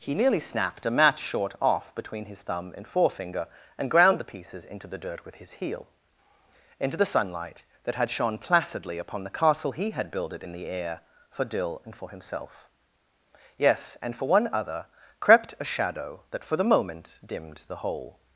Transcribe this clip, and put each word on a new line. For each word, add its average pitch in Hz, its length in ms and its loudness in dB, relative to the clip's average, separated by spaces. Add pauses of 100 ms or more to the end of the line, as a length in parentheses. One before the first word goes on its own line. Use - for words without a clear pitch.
He 143 140 -2
nearly 220 240 4
snapped - 460 -2
a 117 60 2
match 143 280 6
short 101 420 -2
off 104 340 2
between 110 300 -8
his 101 160 -14
thumb 90 340 -6
and 101 100 -12
forefinger 90 640 0 (300)
and 139 120 -4
ground 175 300 6
the - 60 -8
pieces 90 400 -12
into 101 220 -12
the 92 100 -8
dirt 87 260 -8
with - 120 -16
his - 180 -16
heel. 127 340 -6 (920)
Into 139 180 -2
the 202 80 6
sunlight 90 580 -2 (200)
that 123 120 -2
had 127 140 0
shone 110 280 0
placidly 101 600 0
upon 95 260 -6
the 98 60 -8
castle 151 420 2
he 180 200 -4
had 113 200 -4
builded 85 320 -4
in 87 80 -8
the 87 140 -8
air 85 360 -6 (280)
for - 160 -4
Dill 92 400 -2
and 110 100 -14
for 90 140 -12
himself - 580 -10 (920)
yes, 135 400 4
and 120 140 -6
for 135 120 -4
one 202 240 4
other 85 360 -4 (320)
crept 233 400 8
a 147 40 -6
shadow 76 580 -4 (100)
that 113 120 -6
for 156 140 -2
the 180 60 0
moment 101 600 0
dimmed 80 440 -10
the 90 100 -8
whole. 78 400 -6 (180)